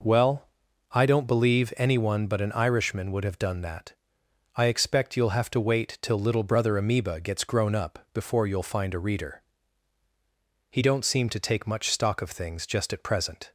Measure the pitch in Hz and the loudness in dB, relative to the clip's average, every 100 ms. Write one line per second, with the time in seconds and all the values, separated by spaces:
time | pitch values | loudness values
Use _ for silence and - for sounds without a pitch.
0 | 110 113 127 143 _ _ _ _ _ 127 | 4 4 4 0 _ _ _ _ _ 2
1 | 131 143 123 120 120 123 120 - 123 127 | 4 4 2 2 4 4 0 0 2 2
2 | 110 104 104 101 101 110 120 120 - 101 | 2 0 0 -2 -2 0 2 2 0 -4
3 | 95 98 101 90 98 90 87 82 - _ | -4 -2 -4 -2 -4 -4 -8 -10 -16 _
4 | _ _ _ _ _ - 120 117 - 139 | _ _ _ _ _ 0 2 2 0 0
5 | 131 127 117 113 117 127 107 113 110 - | 0 0 2 2 0 -2 2 0 -2 -8
6 | - 107 107 113 101 117 110 104 104 123 | -2 0 2 0 2 2 2 0 2 0
7 | 92 82 85 95 - 120 107 104 82 - | 0 -6 -6 -6 0 0 2 0 -4 -10
8 | _ 113 - 120 104 98 90 107 95 90 | _ -8 -2 0 0 -2 -2 -2 -2 -4
9 | 98 101 76 - _ _ _ _ _ _ | -2 -4 -6 -12 _ _ _ _ _ _
10 | _ _ _ _ _ _ _ - 131 135 | _ _ _ _ _ _ _ 2 2 2
11 | - 131 117 104 - 110 - 110 - - | 0 0 0 -2 -2 -2 -2 -4 -4 0
12 | 110 101 90 - 87 82 - 107 - 101 | 0 -2 -8 -8 -8 -8 -4 -4 -2 -8
13 | - 98 85 82 - | -2 -2 -2 -10 -18